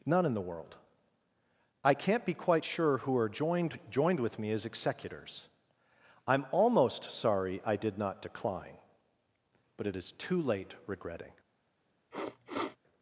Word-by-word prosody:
'None 175 Hz, +5 st, +5 dB
in 155 Hz, -, +2 dB
the 105 Hz, -, -1 dB
world. 85 Hz, -3 st, -10 dB, 1.1 s
I 140 Hz, +1 st, +8 dB
can't 210 Hz, -, +1 dB
be 180 Hz, -, +1 dB
quite 165 Hz, 0 st, +3 dB
sure 160 Hz, -5 st, +2 dB
who 130 Hz, +2 st, 0 dB
are 110 Hz, -2 st, +3 dB
joined 160 Hz, +9 st, -1 dB
joined 165 Hz, +7 st, +3 dB
with 115 Hz, -1 st, -2 dB
me 110 Hz, -1 st, -3 dB
as 110 Hz, 0 st, -1 dB
executors. 110 Hz, -, -5 dB, 0.8 s
I'm 135 Hz, +1 st, +4 dB
almost 220 Hz, +7 st, +5 dB
sorry 95 Hz, -1 st, 0 dB
I 105 Hz, -2 st, +3 dB
did 105 Hz, -1 st, -3 dB
not 100 Hz, -3 st, -3 dB
decline; -, -, -6 dB, 1.0 s
but 110 Hz, -, -6 dB
it 100 Hz, -2 st, -3 dB
is 90 Hz, 0 st, -9 dB
too 180 Hz, -1 st, -1 dB
late 105 Hz, -, -2 dB
regretting. -, -, -9 dB
130 Hz, 140 wpm, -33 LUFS, 105-165 Hz, 1.1 s, I